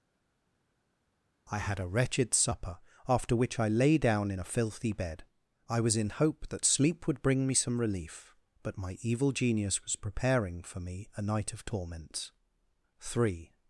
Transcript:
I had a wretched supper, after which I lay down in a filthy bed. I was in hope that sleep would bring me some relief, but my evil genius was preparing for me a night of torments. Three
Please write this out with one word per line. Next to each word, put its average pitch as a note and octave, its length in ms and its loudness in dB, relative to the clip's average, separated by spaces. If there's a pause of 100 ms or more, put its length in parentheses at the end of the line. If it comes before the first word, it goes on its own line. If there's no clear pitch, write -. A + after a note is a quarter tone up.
(1500)
I G#2+ 80 -2
had G2 220 -2
a F#2 80 -4
wretched A#2+ 460 0
supper, - 460 -2 (280)
after B2 260 2
which A#2+ 240 2
I A2 100 2
lay B2+ 280 4
down G#2 340 2
in F#2+ 100 -4
a F#2 60 -6
filthy A2+ 480 -2
bed. E2 320 -6 (460)
I A#2 100 2
was A2+ 160 4
in G#2+ 140 0
hope - 400 0
that - 160 -4
sleep - 400 4
would C#3+ 160 0
bring C3+ 240 4
me C3 80 0
some A#2+ 260 0
relief, G2 560 -4 (280)
but G#2+ 140 -6
my F#2 240 -6
evil A#2+ 300 2
genius A2 520 0
was - 120 -4
preparing G2+ 680 -2
for - 160 -10
me F2+ 360 -10
a G#2+ 60 -4
night G#2+ 320 -2
of - 100 -14
torments. E2+ 680 -8 (680)
Three F#2+ 560 0 (140)